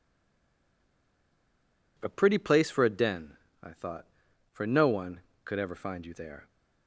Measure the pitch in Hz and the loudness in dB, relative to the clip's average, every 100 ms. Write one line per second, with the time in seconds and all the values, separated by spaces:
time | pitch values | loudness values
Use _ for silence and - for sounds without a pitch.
0 | _ _ _ _ _ _ _ _ _ _ | _ _ _ _ _ _ _ _ _ _
1 | _ _ _ _ _ _ _ _ _ _ | _ _ _ _ _ _ _ _ _ _
2 | 196 - 196 202 - 151 156 - 120 101 | -10 2 2 2 4 4 4 2 2 2
3 | 117 90 76 71 _ _ 87 85 90 80 | 0 0 -12 -20 _ _ -20 -12 -10 -10
4 | - _ _ _ _ - 104 139 147 101 | -16 _ _ _ _ -8 0 4 4 2
5 | 90 87 _ _ - 101 95 87 98 90 | -6 -12 _ _ -8 -6 -6 -8 -8 -10
6 | 85 85 80 71 - _ _ _ | -12 -14 -14 -14 -20 _ _ _